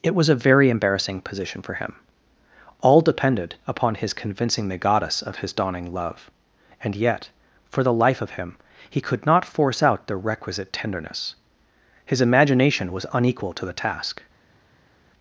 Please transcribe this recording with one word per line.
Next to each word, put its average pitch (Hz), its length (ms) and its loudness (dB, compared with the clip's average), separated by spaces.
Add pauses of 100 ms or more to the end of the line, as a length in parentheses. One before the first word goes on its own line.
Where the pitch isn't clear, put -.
It 165 120 0
was 160 140 4
a 151 60 6
very 135 340 6
embarrassing 98 520 0
position 95 400 -8
for 98 140 -10
him. - 200 -10 (840)
All 139 200 8
depended 135 540 0 (120)
upon 117 280 -2
his - 180 -6
convincing 110 540 -4
the 92 100 -4
goddess 101 440 0
of - 160 -10
his - 160 -8
dawning 90 400 -4
love, 87 380 -8 (520)
and 104 120 -2
yet, 110 340 -2 (400)
for 135 140 -2
the 127 100 4
life 120 280 4
of 107 100 -8
him, 90 260 -10 (320)
he - 100 -4
could - 260 -4
not 165 200 4
force 139 380 -2
out 123 240 2
the 101 100 -6
requisite 98 560 -6
tenderness; - 600 -8 (720)
his 127 140 -2
imagination 127 760 4
was 92 220 -6
unequal 123 400 0
to - 120 -8
the 87 80 -8
task. - 500 -8 (960)